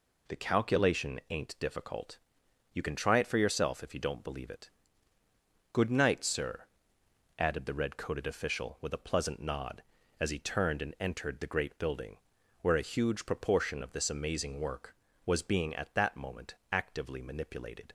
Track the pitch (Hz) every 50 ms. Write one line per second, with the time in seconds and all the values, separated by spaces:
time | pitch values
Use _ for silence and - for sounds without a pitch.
0 | _ _ _ _ _ _ 82 - - - 87 101 110 - - 92 101 92 82 -
1 | - 71 65 62 - _ 82 78 - - - _ 71 71 - 67 - - - 52
2 | - - - _ _ _ _ _ _ _ _ _ _ _ _ 87 82 82 73 -
3 | - 104 107 123 120 - - 113 104 101 - - 85 67 65 - - - - 69
4 | - 71 71 58 - - 67 64 64 - - - - - _ _ _ _ _ _
5 | _ _ _ _ _ _ _ _ _ _ _ _ _ _ - 117 117 113 123 131
6 | 139 123 90 - - - - - 71 62 53 - - _ _ _ _ _ _ _
7 | _ _ _ _ _ _ _ - 82 80 73 80 67 69 69 71 73 69 - -
8 | - - 80 71 69 69 - - - 73 - - 64 - - _ - 76 - -
9 | _ - - 90 82 80 73 - - 78 73 71 65 - - - - _ _ _
10 | _ _ _ _ 78 78 76 71 _ - - 104 95 82 76 71 69 71 - _
11 | 95 92 90 - - 73 69 71 78 76 - 78 73 73 - _ 85 78 71 65
12 | 62 52 50 _ _ _ _ _ _ _ _ _ - 90 85 78 71 - - 123
13 | 117 117 110 - - - - - - - 101 87 - - - 71 65 71 - 73
14 | - - 78 73 73 76 85 78 73 71 69 69 76 71 64 - - - - _
15 | _ _ _ _ _ - 87 85 - - 104 92 82 78 78 - 73 - _ -
16 | 104 - - 65 67 65 62 60 - - - _ _ _ 95 95 - - _ -
17 | 73 65 65 65 62 64 69 76 76 _ - 67 60 58 55 52 - -